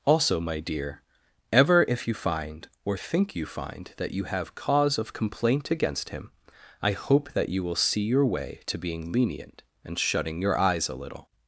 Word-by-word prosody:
Also, 155 Hz, -, +5 dB
my 80 Hz, -1 st, -4 dB
dear, 70 Hz, -2 st, -5 dB, 0.5 s
ever 145 Hz, +9 st, +8 dB
if 120 Hz, -1 st, -2 dB
you 115 Hz, -, +1 dB
find, 80 Hz, -5 st, -4 dB, 0.2 s
or 100 Hz, 0 st, -1 dB
think 190 Hz, -, -1 dB
you 80 Hz, -, -3 dB
find -, -, -10 dB
that -, -, -5 dB
you -, -, -3 dB
have -, -, -5 dB
cause 145 Hz, -2 st, +2 dB
of 110 Hz, -, -4 dB
complaint 120 Hz, +7 st, -1 dB
against 115 Hz, -, -1 dB
him, -, -, -10 dB, 0.5 s
I 105 Hz, -, +2 dB
hope 140 Hz, +7 st, +2 dB
that -, -, 0 dB
you 95 Hz, +1 st, -2 dB
will 85 Hz, -1 st, -3 dB
see 105 Hz, +4 st, +3 dB
your 130 Hz, +6 st, +3 dB
way 125 Hz, -, -3 dB
to -, -, -2 dB
being 85 Hz, -1 st, -6 dB
lenient 125 Hz, +1 st, -2 dB, 0.2 s
and -, -, -7 dB
shutting 80 Hz, +2 st, 0 dB
your 100 Hz, +1 st, +2 dB
eyes 90 Hz, -4 st, +2 dB
a -, -, -7 dB
little." 70 Hz, +2 st, -12 dB
105 Hz, 190 wpm, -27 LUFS, 80-140 Hz, 0.5 s, ever